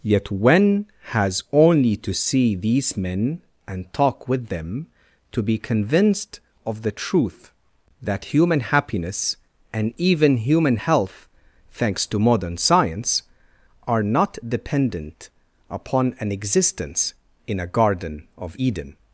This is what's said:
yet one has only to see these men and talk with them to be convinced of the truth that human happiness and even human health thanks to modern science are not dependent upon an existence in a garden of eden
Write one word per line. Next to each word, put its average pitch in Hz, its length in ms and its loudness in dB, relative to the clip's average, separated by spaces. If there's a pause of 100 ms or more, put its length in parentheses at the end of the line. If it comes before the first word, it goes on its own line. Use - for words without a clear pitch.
yet 101 280 2
one 190 560 4 (220)
has 98 420 0
only 147 460 6
to - 160 -6
see 120 420 0
these 110 420 -2
men 101 440 -2 (260)
and 92 260 -10
talk - 340 0
with 127 200 -2
them 92 400 -6 (440)
to 120 120 -2
be 110 140 0
convinced 139 800 0 (260)
of 110 160 -6
the 110 100 -2
truth - 640 -2 (500)
that 98 240 -4
human 160 340 2
happiness 107 760 -4 (360)
and 110 240 -2
even 151 420 4
human 135 380 2
health 113 520 0 (460)
thanks - 360 -2
to 104 120 -2
modern 92 380 2
science 117 680 0 (640)
are 113 160 2
not 123 440 0
dependent 117 840 -4 (400)
upon 127 500 -2
an 104 120 -4
existence 101 840 -4 (320)
in 98 140 -4
a 87 60 -4
garden 87 580 0 (120)
of 85 220 -12
eden 90 400 -4 (160)